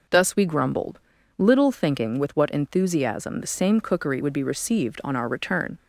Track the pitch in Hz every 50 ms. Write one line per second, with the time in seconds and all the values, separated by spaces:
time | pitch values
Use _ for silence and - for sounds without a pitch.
0 | _ _ - 175 185 - - 208 202 170 156 143 131 135 135 - - - - -
1 | _ _ _ _ _ _ _ - 185 214 262 269 285 277 247 - - 156 139 -
2 | 113 110 113 135 143 139 - 147 147 147 - 147 143 - - 185 190 185 175 151
3 | 135 113 98 82 - - - - - - - - 185 190 214 226 - - 185 175
4 | - 151 135 127 147 147 139 147 135 131 139 - - - 226 214 135 113 123 -
5 | - 139 135 123 120 120 127 - - - 185 170 - - - - _